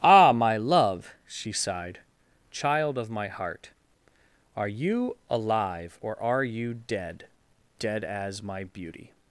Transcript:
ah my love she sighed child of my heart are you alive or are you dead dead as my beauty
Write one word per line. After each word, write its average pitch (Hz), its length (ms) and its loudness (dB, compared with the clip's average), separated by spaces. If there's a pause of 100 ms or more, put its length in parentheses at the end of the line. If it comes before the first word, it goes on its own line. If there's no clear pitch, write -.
ah 175 300 10
my 113 240 2
love 110 480 2 (220)
she - 240 -10
sighed 90 480 -6 (520)
child 147 460 -2
of 113 140 -6
my 104 160 -6
heart 92 420 -8 (880)
are 107 100 -2
you 190 480 -2 (140)
alive 107 720 -2
or 107 180 -8
are 123 240 0
you 117 300 -6
dead 98 520 -8 (520)
dead 107 260 -4
as 98 380 -8
my 98 220 -10
beauty 90 500 -14 (160)